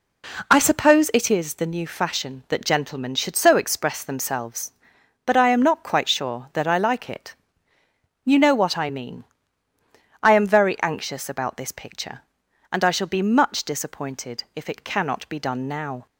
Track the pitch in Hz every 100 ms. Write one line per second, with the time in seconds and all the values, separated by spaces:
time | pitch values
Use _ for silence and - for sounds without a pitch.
0 | _ _ - - - 277 - - 302 302
1 | 302 240 - 196 156 - 165 170 165 -
2 | 170 - 135 131 _ 151 - 151 143 143
3 | 127 131 - - 349 254 - - 151 -
4 | - 135 - 131 117 - - _ _ _
5 | _ _ - 254 247 247 277 311 - 156
6 | - - 131 120 131 160 151 175 214 247
7 | - - - - _ _ _ _ _ _
8 | _ _ - 285 294 262 180 170 147 139
9 | 123 120 117 _ _ _ _ _ _ _
10 | _ _ 220 214 208 208 196 - 165 156
11 | - 135 - 135 127 - 131 - - -
12 | - - _ _ _ _ _ 185 180 175
13 | 185 190 202 240 - - - 147 151 -
14 | 139 131 127 120 - - - - - 208
15 | 160 - - 151 139 127 131 147 151 127
16 | -